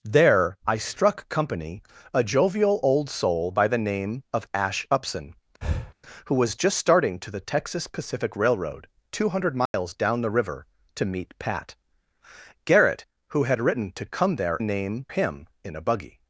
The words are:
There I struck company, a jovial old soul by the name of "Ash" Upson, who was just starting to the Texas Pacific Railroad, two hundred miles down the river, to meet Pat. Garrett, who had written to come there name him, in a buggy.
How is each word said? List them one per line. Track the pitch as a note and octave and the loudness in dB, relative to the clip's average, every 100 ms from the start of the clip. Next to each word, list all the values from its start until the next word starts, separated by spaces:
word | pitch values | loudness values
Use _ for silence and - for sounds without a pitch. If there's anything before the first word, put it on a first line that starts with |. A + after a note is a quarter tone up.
There | A2 C#3+ D#3+ G2+ F2 G2 | 4 6 8 6 4 -2
I | - A2 | -4 -2
struck | - - - - - | -4 0 0 0 -6
company, | - D3+ F#2+ D#2 F#2+ _ - - | -4 -2 -4 -6 -10 _ -20 -2
a | C3+ | 0
jovial | G#2+ C3 F#3 G#3 G3+ G3+ | 2 2 2 2 2 2
old | C3+ C#3 D3 | 2 2 -2
soul | - G2 E2+ F2 | -2 0 0 0
by | G2 G#2+ | 2 2
the | A#2 | 2
name | G#2 G2 G2 B2 _ | 0 -2 -4 -6 _
of | A#2 - | -6 -2
"Ash" | G2 G2 - - | -2 -2 -4 -2
Upson, | C3+ - F2 D2 - _ _ - - - _ - - | -2 -2 -8 -10 -18 _ _ -4 -4 -6 _ -20 -20
who | - | -2
was | C3 A#2 | 2 2
just | - F#3 - | 2 0 0
starting | - F3 C3 F2+ | 4 4 4 -4
to | - | -8
the | G2+ | -10
Texas | - D3+ - E3+ - | -4 -4 -4 -8 -8
Pacific | - - B2 G#2+ | -10 -8 -4 -4
Railroad, | G2 A2 A2 D#2+ C#2 - _ _ | 2 2 2 -2 -8 -18 _ _
two | - G#3 | -4 -2
hundred | F#3+ F#3 | 0 -2
miles | B2+ B2+ G2 F2+ | 0 -2 -2 -4
down | - G#2 A#2+ | -2 0 0
the | A#2 | 0
river, | A2+ G2+ C#2 - _ _ | 0 0 -8 -14 _ _
to | - | -4
meet | G#2 F#2 F2+ - | -2 -2 -6 -8
Pat. | - F#2+ - - _ _ _ _ - - - _ | -6 -6 -8 -20 _ _ _ _ -20 -20 -20 _
Garrett, | - F#3+ B2 - - _ _ | 4 6 6 0 -12 _ _
who | D3 | -2
had | B2+ A#2+ | 2 2
written | C3 D#3 G2 | 2 0 -4
to | - G#2+ | -6 -10
come | - F#3+ C3+ | 0 0 0
there | F2 E2 | -2 -2
name | A2 G2+ G2 A2+ C3+ | -2 -2 -2 -6 -6
him, | - C#3 C#2+ D2 _ | -2 -2 -4 -16 _
in | - D#2+ | -12 -6
a | |
buggy. | E2+ A#2 - _ | -2 -2 -4 _